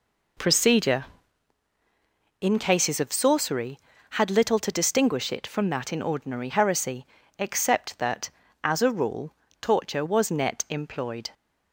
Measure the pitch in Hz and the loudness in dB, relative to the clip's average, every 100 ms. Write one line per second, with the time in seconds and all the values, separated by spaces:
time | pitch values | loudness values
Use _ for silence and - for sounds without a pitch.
0 | _ _ _ _ 175 - 233 233 139 127 | _ _ _ _ 0 4 6 6 4 0
1 | - - _ _ _ _ _ _ _ _ | -2 -20 _ _ _ _ _ _ _ _
2 | _ _ _ _ 185 214 - 180 - 147 | _ _ _ _ 0 0 2 2 2 -2
3 | 143 - 254 302 - 131 120 139 _ _ | -2 2 4 4 0 -4 -4 -12 _ _
4 | _ - 202 196 226 220 - - 170 262 | _ -2 2 4 4 2 0 -2 0 2
5 | 269 135 - - - - 196 135 - 165 | 2 0 -4 -8 -6 -2 -2 -2 -4 -6
6 | 147 147 135 123 127 190 208 175 - 127 | -4 -4 -6 -8 -2 2 2 2 -4 -8
7 | - _ _ - 202 - - 240 - - | -14 _ _ -10 -6 -2 0 0 -2 -4
8 | 120 - - _ _ _ 151 160 254 214 | -4 -4 -8 _ _ _ -2 2 0 2
9 | 120 113 147 _ _ _ - 214 - 143 | -2 -4 -12 _ _ _ 0 0 0 -6
10 | 156 214 214 156 135 - - 151 151 - | -2 0 0 0 -2 -4 -6 -6 -8 -8
11 | 120 117 113 _ _ _ _ | -8 -8 -12 _ _ _ _